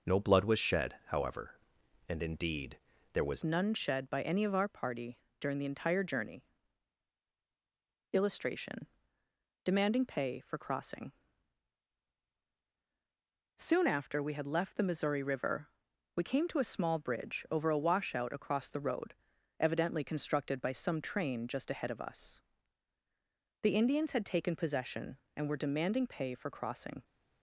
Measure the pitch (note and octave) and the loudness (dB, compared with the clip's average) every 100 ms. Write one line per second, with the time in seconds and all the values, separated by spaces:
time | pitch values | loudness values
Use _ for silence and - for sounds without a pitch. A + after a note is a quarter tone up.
0 | - F#2+ G2+ F#2+ G2+ A2 - E2+ B1 - | 4 4 8 6 8 2 4 2 0 -6
1 | - D2+ C2 - A1 - _ _ _ _ | -2 0 0 -4 -12 -16 _ _ _ _
2 | - E2+ E2 D#2+ E2 D2+ C2 - _ _ | -8 -4 -2 -2 -2 -4 -8 -14 _ _
3 | _ - C#3+ - D#3+ E3 G3+ A3 - C3+ | _ 0 0 0 0 0 0 -2 -2 -2
4 | C3+ C#3 D3 F#3 G#3+ F#3+ G3+ - B2+ A#2+ | -2 -4 0 0 2 0 -2 -2 -4 -4
5 | A#2+ - _ _ C#3+ C#3 C#3+ C#3 E3+ F#3 | -8 -12 _ _ -4 -2 -4 -2 0 0
6 | F#3+ B2+ G#2+ E2 _ _ _ _ _ _ | 0 -2 -4 -10 _ _ _ _ _ _
7 | _ _ _ _ _ _ _ _ _ _ | _ _ _ _ _ _ _ _ _ _
8 | _ G3 G3+ - B2+ - - - - _ | _ 2 2 0 -4 -4 -8 -10 -12 _
9 | _ _ _ _ _ _ - G3 G3+ B3 | _ _ _ _ _ _ 2 4 4 2
10 | B3+ - C3+ B2+ - D3 - C3+ - - | 0 0 -2 -4 -6 -8 -2 -4 -4 -10
11 | C3+ _ _ _ _ _ _ _ _ _ | -12 _ _ _ _ _ _ _ _ _
12 | _ _ _ _ _ _ _ _ _ _ | _ _ _ _ _ _ _ _ _ _
13 | _ _ _ _ _ _ - F4 E4 D3 | _ _ _ _ _ _ 2 4 6 2
14 | - D3 D3 D3 C#3+ D#3+ F#3+ - G3 E3 | 0 -2 -2 -4 0 0 0 0 0 2
15 | D3+ C#3+ C#3 C3+ - - D3 _ _ _ | 0 0 0 0 0 0 -4 _ _ _
16 | _ - E3+ C#4 E4+ D#4 B3+ - E3+ D#3+ | _ -4 2 2 2 0 -2 0 0 0
17 | C#3 A#2 - - - D#3 D#3+ D3+ D#3+ F#3+ | 0 -4 -4 -8 -2 0 2 2 4 2
18 | - C3 A#2+ - - C#3 - D3 C#3+ B2+ | 0 -2 -2 -6 -2 -2 -2 -4 -2 -2
19 | - - _ _ _ _ D#3+ D#3+ E3 D#3+ | -6 -14 _ _ _ _ 2 2 0 -2
20 | - D#3 - D3 - C3+ C3+ C3 - D#3+ | -2 -4 0 -2 0 -2 -2 -2 -2 -2
21 | - G#3 D#3 A#2+ A#2+ C3+ - C3+ B2 A#2 | -2 -2 -2 -2 -4 -4 -4 -4 -4 -4
22 | - - - - _ _ _ _ _ _ | -8 -10 -16 -18 _ _ _ _ _ _
23 | _ _ _ _ _ _ G#3+ G#3+ A#3+ D4 | _ _ _ _ _ _ 2 4 4 4
24 | D#4 B3+ G3+ F3 F3 E3 D#3+ C#3 B2 A2+ | 2 -2 0 -2 0 -2 0 -2 -2 -6
25 | - - _ - D3 D3 C#3+ D3 F3 A#3 | -8 -12 _ -4 -2 0 0 0 0 0
26 | B3+ - C3 B2 - - A2+ B2 - - | -2 -4 -6 -4 -8 -6 -6 -6 -10 -12
27 | - _ _ _ | -14 _ _ _